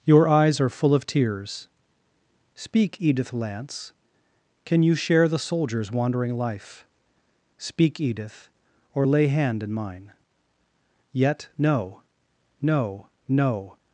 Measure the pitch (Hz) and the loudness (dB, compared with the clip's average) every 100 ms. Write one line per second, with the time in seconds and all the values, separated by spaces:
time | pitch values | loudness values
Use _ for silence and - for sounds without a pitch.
0 | - 151 160 151 156 143 131 - 147 143 | 8 6 8 4 4 2 -2 0 2 2
1 | - 147 117 101 101 - - _ _ _ | 0 0 0 -2 -10 -16 -18 _ _ _
2 | _ _ _ _ _ - - 220 208 - | _ _ _ _ _ -20 -2 0 0 0
3 | 160 127 123 120 110 101 139 - - _ | 0 0 -2 -6 -6 -8 -12 -14 -16 _
4 | _ _ _ _ _ _ - 170 165 160 | _ _ _ _ _ _ -2 2 4 2
5 | - 165 165 156 - 170 139 113 101 120 | 2 2 4 0 -4 -4 -4 -4 -4 -4
6 | 123 123 123 120 120 101 - - _ _ | -2 -2 -4 -4 -6 -8 -14 -20 _ _
7 | _ _ _ _ _ _ - - 165 - | _ _ _ _ _ _ -12 0 0 0
8 | 139 110 104 - - _ _ _ _ 143 | -6 -6 -10 -16 -20 _ _ _ _ -2
9 | 135 147 147 147 139 110 104 110 104 90 | 2 2 2 0 -2 -2 -6 -6 -8 -12
10 | 101 _ _ _ _ _ _ _ _ _ | -18 _ _ _ _ _ _ _ _ _
11 | _ 127 131 151 - - 151 135 95 101 | _ -2 0 -2 -10 -2 0 0 -4 -12
12 | _ _ _ _ _ _ 147 151 110 98 | _ _ _ _ _ _ -2 0 -2 -8
13 | - _ - 139 139 107 98 - _ | -18 _ -2 0 0 -2 -8 -20 _